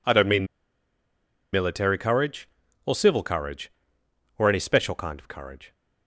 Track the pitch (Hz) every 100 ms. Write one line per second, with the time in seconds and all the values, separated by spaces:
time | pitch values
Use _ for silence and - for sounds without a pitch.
0 | - 113 98 101 95 _ _ _ _ _
1 | _ _ _ _ _ 98 90 85 98 98
2 | 117 123 147 - - _ _ _ - 135
3 | 208 135 - 82 71 73 - _ _ _
4 | _ _ _ - 104 98 - 135 - 87
5 | 85 73 - - 67 69 - _ _ _